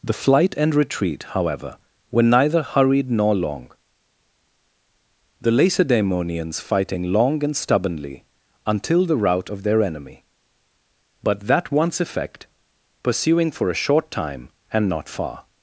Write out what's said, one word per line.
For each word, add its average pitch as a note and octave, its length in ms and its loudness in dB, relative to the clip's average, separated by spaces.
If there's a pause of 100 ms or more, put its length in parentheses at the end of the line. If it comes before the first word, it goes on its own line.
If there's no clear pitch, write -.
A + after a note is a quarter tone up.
The A2 100 -2
flight C#3+ 440 2
and D3+ 160 0
retreat, A#2+ 560 -2
however, D2+ 480 -4 (320)
were A#2 140 2
neither C#3 400 4
hurried C3+ 480 2
nor G#2+ 240 2
long; D2 360 -4 (1700)
the A#2 120 2
Lacedaemonians G2 1080 0
fighting F#2 520 -2
long C3 320 2
and D3 120 -4
stubbornly E2 720 -2 (400)
until D#3+ 400 2
the E3 120 0
rout F#2 320 0
of G2 160 -10
their G#2+ 200 2
enemy, D2 420 -6 (1000)
but G2+ 240 -2
that D3 240 0
once D#3 300 0
effect, - 460 -6 (560)
pursuing D#3+ 480 0
for G2 200 -2
a E2+ 40 -2
short - 360 0
time C#2 400 -6 (220)
and G#2+ 160 2
not D#2+ 200 -4
far. C2+ 360 -8 (180)